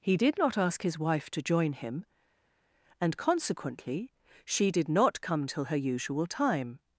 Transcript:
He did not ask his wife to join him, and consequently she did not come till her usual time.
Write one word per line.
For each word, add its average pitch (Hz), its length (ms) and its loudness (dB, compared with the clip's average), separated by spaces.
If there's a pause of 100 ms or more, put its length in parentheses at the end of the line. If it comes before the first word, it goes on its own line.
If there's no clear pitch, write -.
He 190 160 2
did 262 220 2
not 302 180 2
ask 180 240 0
his 165 160 -2
wife 156 320 0
to 151 140 -4
join 165 300 2
him, 131 320 -8 (960)
and 170 160 2
consequently 180 960 -2 (320)
she 196 280 2
did 165 160 2
not 185 340 4
come 151 240 -2
till 135 200 -4
her 160 100 -2
usual 139 500 -2
time. 147 540 -2 (200)